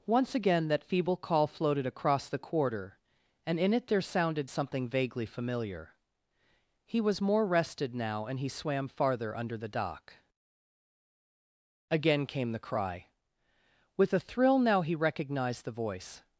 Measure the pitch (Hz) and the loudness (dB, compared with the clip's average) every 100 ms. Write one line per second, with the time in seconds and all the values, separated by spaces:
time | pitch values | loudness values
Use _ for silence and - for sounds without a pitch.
0 | - 233 254 262 196 170 160 151 - 185 | 2 2 2 0 2 2 2 -2 0 0
1 | 170 180 - 160 151 - 156 143 127 - | 2 -2 0 2 2 2 0 2 -2 -2
2 | 156 135 - 139 - 165 131 110 95 _ | 0 0 0 -8 -2 0 0 -2 -8 _
3 | _ _ _ _ - 165 190 226 - 202 | _ _ _ _ -4 0 2 2 2 0
4 | - 190 165 151 139 - 143 135 123 131 | 2 0 0 0 -4 -4 -2 -2 0 0
5 | 131 123 110 - 123 123 110 87 80 _ | 0 -2 -6 -4 -4 -2 -4 -8 -12 _
6 | _ _ _ _ _ _ _ _ _ 233 | _ _ _ _ _ _ _ _ _ 0
7 | 214 196 196 214 208 175 160 - 135 123 | 0 0 2 2 4 2 0 -4 -6 -4
8 | 110 107 107 131 135 - 156 139 135 - | -4 -4 -4 -4 -6 -4 -4 -2 -4 0
9 | 135 123 110 113 117 113 110 117 95 76 | 0 0 -4 -6 -6 -6 -6 -4 -4 -8
10 | - - _ _ _ _ _ _ _ _ | -18 -20 _ _ _ _ _ _ _ _
11 | _ _ _ _ _ _ _ _ _ 160 | _ _ _ _ _ _ _ _ _ 2
12 | 156 147 139 139 120 113 - 117 95 90 | 4 2 0 -2 -4 -4 -4 -2 -2 -6
13 | - _ _ _ _ _ _ _ _ - | -14 _ _ _ _ _ _ _ _ 0
14 | 190 185 - - 254 269 240 196 156 160 | 2 2 -2 2 6 6 4 4 2 0
15 | 156 - 139 139 123 120 - 117 113 92 | 0 0 -4 -2 -2 -4 -8 -4 -4 -4
16 | - - _ | -10 -18 _